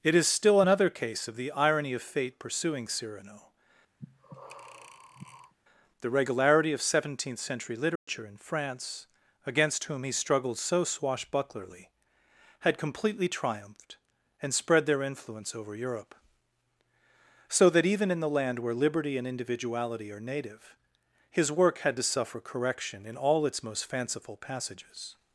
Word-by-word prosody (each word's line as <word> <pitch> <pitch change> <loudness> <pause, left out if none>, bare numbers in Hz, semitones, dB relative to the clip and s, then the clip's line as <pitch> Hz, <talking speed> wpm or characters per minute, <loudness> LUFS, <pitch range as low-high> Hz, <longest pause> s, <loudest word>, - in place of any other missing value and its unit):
It 160 +2 +5
is 170 -3 +7
still 205 -2 +7
another 195 0 +7
case 115 -8 -5
of 120 - -11
the 125 +4 -6
irony 150 -1 +3
of 125 - -4
Fate 130 0 -4
pursuing 145 -9 -3
Cyrano; 105 -2 -7 2.5
the 120 - -3
regularity 140 +4 +4
of 140 - -3
seventeenth 140 -6 0
century 120 -1 -6
literature 160 -6 -3
in 100 -1 -19
France, 130 +3 -6 0.4
against 155 -1 +3
whom 145 -5 -7
he 135 - -4
struggled 130 -2 +1
so 175 0 +2
swashbucklerly, 120 - -4 0.7
had - - +2
completely 180 +5 -1
triumphed 105 -8 -6 0.4
and 140 -4 -1
spread 160 -2 +4
their 140 -2 +2
influence 115 -6 -8
over 105 -2 -10
Europe; 120 -2 -7 1.3
so 185 -2 +8
that 170 0 +5
even 210 +1 +2
in 175 -2 0
the 155 - 0
land 135 -4 0
where 120 0 -3
liberty 150 +2 +1
and 125 0 -4
individuality 120 -3 -5
are 100 - -13
native, 115 -3 -9 0.5
his 155 -4 +2
work 175 +1 +4
had 145 -4 +2
to 130 - -4
suffer - - 0
correction 125 -5 -5
in 115 +2 -12
all 150 +2 +3
its 140 - -1
most 110 -2 -4
fanciful 125 -3 -6
passages. - - -9
135 Hz, 140 wpm, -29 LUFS, 115-155 Hz, 2.5 s, so